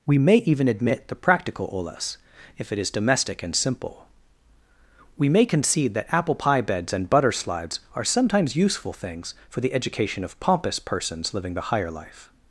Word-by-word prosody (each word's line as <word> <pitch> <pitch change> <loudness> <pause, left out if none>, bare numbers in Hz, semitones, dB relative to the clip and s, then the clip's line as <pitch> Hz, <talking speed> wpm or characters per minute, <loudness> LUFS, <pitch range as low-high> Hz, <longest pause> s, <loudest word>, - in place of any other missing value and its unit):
We 145 -2 +4
may 190 +11 +7
even 155 - +2
admit 115 0 0
the - - -7
practical - - +1
olas 90 -4 -6 0.4
if - - -10
it 105 - -2
is 95 - -1
domestic 130 +3 +1
and 85 -2 -5
simple. 130 -3 -2 1.1
We 140 - +2
may 215 +10 +6
concede 150 - +2
that 110 - -4
apple 165 -3 +2
pie 140 -2 +2
beds 90 -4 -4
and 95 -3 -3
butter - - +5
slides 85 -2 -4 0.2
are - - -4
sometimes 205 - +2
useful 195 +4 +1
things 85 -2 -10
for 125 - -6
the 130 - -1
education 110 -6 -2
of 90 - -11
pompous - - +1
persons 80 0 -4
living 90 -4 -6
the 95 - -6
Higher 100 -8 -1
Life. 80 -1 -16
120 Hz, 180 wpm, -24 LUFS, 90-145 Hz, 1.1 s, may